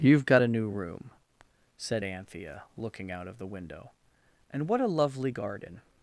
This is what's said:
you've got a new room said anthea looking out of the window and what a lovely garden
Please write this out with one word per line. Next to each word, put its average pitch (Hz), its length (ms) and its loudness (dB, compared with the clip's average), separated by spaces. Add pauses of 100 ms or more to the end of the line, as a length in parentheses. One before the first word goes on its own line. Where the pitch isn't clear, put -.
you've 139 220 8
got 127 160 8
a 123 80 6
new 113 220 0
room 92 420 -8 (640)
said 110 280 -4
anthea 92 640 -10 (120)
looking 107 340 -8
out 90 160 -8
of 104 120 -14
the 95 80 -10
window 92 460 -12 (600)
and 151 160 -4
what 247 140 2
a 247 40 2
lovely 139 440 0
garden 104 540 -8 (200)